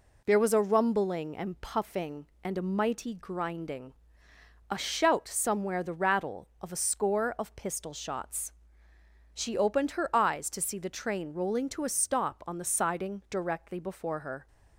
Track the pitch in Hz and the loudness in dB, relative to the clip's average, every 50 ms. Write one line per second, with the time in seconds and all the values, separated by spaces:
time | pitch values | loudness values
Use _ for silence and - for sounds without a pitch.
0 | _ _ _ - _ - 208 208 226 214 220 214 208 196 214 220 233 233 220 214 | _ _ _ -4 _ 6 6 6 6 6 6 4 6 6 6 6 6 6 4 4
1 | 196 185 180 170 156 156 147 - 170 185 180 - - - - 226 214 - - 190 | 2 2 0 -2 -4 -4 -6 -4 -6 -6 -6 -8 -12 -2 -2 -2 -2 0 -4 -4
2 | 170 151 147 143 151 _ _ _ - 185 190 185 180 185 190 202 214 233 233 226 | -4 -4 -8 -10 -14 _ _ _ -6 -4 -2 -2 -2 0 2 2 2 2 0 -2
3 | - 240 220 180 - - 185 180 170 170 170 165 165 156 143 131 127 131 - _ | -6 -8 -10 -8 -10 -8 -4 -4 -4 -4 -4 -6 -6 -6 -8 -8 -10 -14 -18 _
4 | - - - - _ - - - - - - - - _ 202 - - - - - | -20 -20 -20 -20 _ -20 -20 -20 -20 -20 -20 -20 -8 _ -6 -4 -4 -4 0 4
5 | 311 330 285 - - - - - - 240 208 208 196 196 185 180 175 180 165 165 | 6 6 6 4 0 -4 -4 -2 0 2 0 0 0 0 -2 -2 -2 -2 -2 0
6 | 185 190 196 196 - 139 101 90 - _ _ _ - 170 180 - - - - - | 2 4 4 2 0 -4 -8 -10 -14 _ _ _ -12 -8 -4 -2 0 0 0 2
7 | 214 196 202 214 220 240 - - 214 - - - - 190 - - - 160 147 - | 2 2 4 2 0 0 -2 -4 -6 -8 -8 -8 -6 -6 -6 -6 -8 -10 -10 -8
8 | - - 139 127 - - - - - - - - - - _ - - - - - | -6 -6 -6 -6 -6 -6 -6 -6 -6 -8 -12 -18 -20 -20 _ -20 -20 -20 -20 -20
9 | - - _ - - _ - - - 233 233 - 208 208 - 277 277 190 - - | -20 -20 _ -20 -20 _ -8 -6 -6 -2 2 2 2 4 4 2 0 2 0 -2
10 | 330 - - 233 214 175 151 151 - - - 196 - - - 190 170 185 - - | -2 2 4 4 4 4 2 0 -6 -6 -4 -4 -4 -4 -4 -4 -6 -6 -8 -4
11 | - 233 208 190 165 151 151 180 180 190 220 240 262 269 - - 294 262 - - | -4 -2 -2 -2 -4 -4 -4 -2 0 0 0 0 -2 -2 -4 -4 -2 -2 0 0
12 | - - 269 254 202 143 - _ - - 175 170 175 - - - 185 170 180 175 | 0 2 2 0 0 0 -4 _ -10 -8 -6 -6 -2 -2 0 2 2 2 2 0
13 | 185 190 202 202 - _ - 190 175 175 165 165 - - 185 175 165 190 185 - | -2 -4 -6 -8 -8 _ -4 -2 0 0 -2 -4 -4 -10 -10 -6 -6 -8 -8 -6
14 | - 165 156 151 143 143 131 147 - _ - _ - _ - | -4 -4 -4 -4 -4 -8 -8 -10 -10 _ -20 _ -20 _ -20